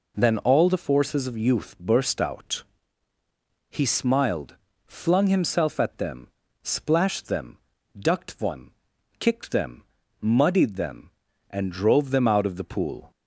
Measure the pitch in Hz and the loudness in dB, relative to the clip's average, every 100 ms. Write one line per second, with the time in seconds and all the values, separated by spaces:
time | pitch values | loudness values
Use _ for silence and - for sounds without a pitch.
0 | _ - 113 113 120 139 175 180 - 143 | _ 0 0 2 2 4 4 0 0 0
1 | 143 143 127 117 117 117 - - 90 120 | 0 -2 -4 -2 0 0 -2 -10 0 0
2 | 131 - 78 67 - - - _ _ _ | 0 -4 -4 -6 -10 -10 -12 _ _ _
3 | _ _ _ _ _ _ _ - 135 - | _ _ _ _ _ _ _ -4 -2 -2
4 | 127 135 127 85 69 - _ _ _ - | 0 2 0 -2 -8 -18 _ _ _ -6
5 | - 180 202 190 170 - 156 - 113 - | 0 2 2 0 0 -2 -2 -2 -4 -2
6 | 85 64 62 _ _ _ - - - 160 | -8 -8 -18 _ _ _ -10 -8 0 2
7 | 190 - - 87 62 - _ _ _ 101 | 2 -4 -4 -4 -4 -18 _ _ _ -4
8 | 98 - - - 101 69 65 _ _ _ | -2 -2 -6 -4 -4 -4 -14 _ _ _
9 | _ _ - 226 - 113 69 60 _ _ | _ _ 0 0 -4 -4 -4 -10 _ _
10 | _ _ 107 117 156 180 127 98 80 58 | _ _ 0 4 4 4 0 0 -8 -8
11 | - _ _ _ _ 98 95 90 107 135 | -20 _ _ _ _ -6 -4 0 4 4
12 | 139 131 120 104 98 90 85 - 80 62 | 2 2 4 2 0 -4 -6 -4 -4 -6
13 | - _ | -14 _